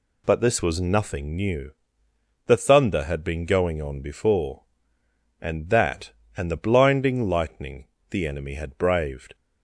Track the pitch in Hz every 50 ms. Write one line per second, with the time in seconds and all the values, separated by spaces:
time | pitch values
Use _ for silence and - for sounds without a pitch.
0 | _ _ _ _ _ - 101 98 110 120 - - - 85 80 87 92 90 95 107
1 | 104 - - 71 71 73 80 90 101 98 87 71 67 67 _ _ _ _ _ _
2 | _ _ _ _ _ _ _ _ _ - 120 - - - 139 147 139 104 82 76
3 | 73 78 87 80 80 87 82 82 85 82 98 92 90 87 80 78 76 73 71 69
4 | 69 73 71 - - 107 104 90 76 67 65 - _ _ _ _ _ _ _ _
5 | _ _ _ _ _ _ _ _ - 85 80 80 78 87 110 113 98 69 - -
6 | - - _ _ _ _ _ - 92 85 82 80 - 107 117 127 135 139 139 135
7 | 127 135 127 127 120 95 87 85 82 80 - _ 78 67 67 67 - _ _ _
8 | _ _ - 101 85 73 69 71 69 69 69 73 76 69 69 _ 90 90 90 87
9 | 80 69 65 64 - - - _ _ _ _ _